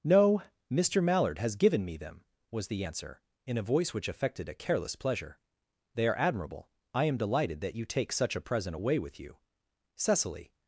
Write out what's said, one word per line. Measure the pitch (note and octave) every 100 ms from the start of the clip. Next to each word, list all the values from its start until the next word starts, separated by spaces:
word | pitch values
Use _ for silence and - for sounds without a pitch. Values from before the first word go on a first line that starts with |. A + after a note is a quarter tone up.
"No. | D3 F#3+ G3+ G#3 - _ _
Mister | C3+ F3+ G3
Mallard | F3 F#3 A2 D2+
has | A#2
given | G2+ G#3 D3
me | F#2
them," | D#2 D#2 E2+ _ _ _
was | A2+ G2+
the | G2+
answer, | F#2+ - C#2+ C#2 _ _
in | - A#2
a | G2+
voice | C#3+ F3
which | A2+ -
affected | - C3 - D#2+
a |
careless | D2 - C#3 D#2
pleasure. | - C3 B2+ - - _ _ _ _ _
"They | - A#2
are | -
admirable. | D#3+ A#2 D2+ - - _ _
I | B2
am | D3+ B2+
delighted | G#2 B2+ B2 D#2
that | F#2
you | A2+
take | A2+ - A2+
such | - A#2+ -
a |
present | - A#2+ F2+ D#2+
away | G#2+ D3+
with | D2 -
you." | C#2 - _ _ _ _ _ -
Cecily | - G#3 F#2+ D2+ - _